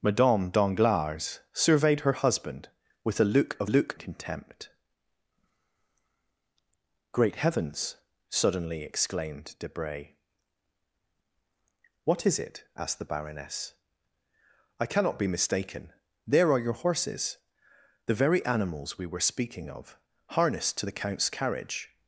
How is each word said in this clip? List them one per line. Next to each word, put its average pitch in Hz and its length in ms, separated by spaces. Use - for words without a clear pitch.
Madame 107 460
Danglars 95 920
surveyed 151 460
her 139 140
husband - 560
with 110 160
a 110 60
look 110 340
of 101 120
look 135 300
contempt. - 760
"Great 113 240
heavens?" 95 640
suddenly 85 520
exclaimed 76 760
Debray. 76 560
"What 170 200
is 185 140
it?" - 260
asked - 240
the - 120
baroness. 76 640
"I 120 60
cannot 190 320
be 101 100
mistaken; - 640
there 156 260
are 131 80
your 117 200
horses! - 560
The 110 160
very 156 240
animals 92 500
we 92 100
were 87 260
speaking 92 360
of, - 300
harnessed 147 480
to - 80
the 98 80
count's - 360
carriage!" - 680